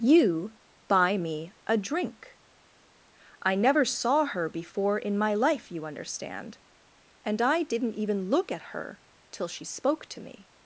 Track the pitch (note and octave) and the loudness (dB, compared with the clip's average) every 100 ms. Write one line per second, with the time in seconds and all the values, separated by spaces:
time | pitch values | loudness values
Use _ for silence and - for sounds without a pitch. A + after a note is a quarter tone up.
0 | A#3 E4 A3+ D#3+ G#3 - _ _ _ F#3+ | 8 8 8 2 -4 -12 _ _ _ 4
1 | F3+ G3+ E3 D#3 E3 - - A3+ F#3+ E4 | 4 2 -2 -4 -8 -10 0 0 0 -4
2 | F4+ A3+ - - _ _ _ _ _ _ | -4 -8 -20 -20 _ _ _ _ _ _
3 | _ _ - - F#3 F#3+ A#3 C#4+ C4 - | _ _ -20 -6 -2 2 4 4 2 0
4 | A#3 D4 C#4+ F#3+ D#3+ E3 E3+ - G3 G#3 | 0 2 0 -2 -4 -6 -8 -2 0 0
5 | G#3 G3+ G#3+ G#3 C4+ C#4+ - E3+ D3+ D3 | -2 0 0 2 2 0 -6 -10 -8 -10
6 | - - - F#2+ - - _ _ _ _ | -10 -10 -10 -10 -12 -16 _ _ _ _
7 | _ _ G#3 G#3+ A#3+ E4 E4+ A3+ A#3 G#3 | _ _ -6 0 0 0 -2 -2 -2 -2
8 | G#3 G3+ F#3 D4 F#4+ - - - - - | -2 -2 0 0 0 -8 -8 -10 -10 -14
9 | _ _ _ - E3+ - E3+ - - D4+ | _ _ _ -8 -8 -6 -10 -2 0 0
10 | - - - - - _ | -6 -14 -14 -18 -20 _